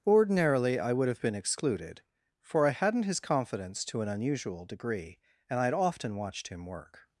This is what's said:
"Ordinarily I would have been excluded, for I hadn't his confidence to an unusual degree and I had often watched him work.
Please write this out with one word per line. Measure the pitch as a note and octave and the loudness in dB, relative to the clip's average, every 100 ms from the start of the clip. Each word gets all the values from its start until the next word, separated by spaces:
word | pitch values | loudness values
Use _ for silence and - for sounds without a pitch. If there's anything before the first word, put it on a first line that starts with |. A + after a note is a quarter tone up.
"Ordinarily | - G#3+ G#3 G3 D#3+ C3+ B2 B2+ | 6 6 6 4 4 4 2 0
I | A#2+ | 0
would | B2 B2+ | 2 2
have | A#2+ | 0
been | A#2+ | -2
excluded, | G#2 - - D3 F#2+ E2 - _ _ _ _ | -2 -4 0 2 0 -6 -14 _ _ _ _
for | - D#3+ D3 | -2 4 4
I | |
hadn't | B2+ G3 A#3+ | 4 0 2
his | G3+ F3 | -2 -4
confidence | - D3 A#2+ G2+ F#2 F#2+ | 0 0 0 -6 -8 -8
to | - A#2+ | -6 -2
an | G#2+ | -2
unusual | G#2 B2 C3+ A2+ F2 | -2 -2 -2 -6 -10
degree | F2+ G2 A#2+ G#2+ E2 - _ _ _ | -12 -8 -6 -6 -6 -16 _ _ _
and | B2 | 0
I | |
had | B2 | 0
often | E3 F3+ - A#2 | 2 0 -2 -6
watched | G2+ G#2 - - | -6 -6 -8 -12
him | F2 | -12
work. | F2 F2 - - _ _ | -10 -12 -14 -20 _ _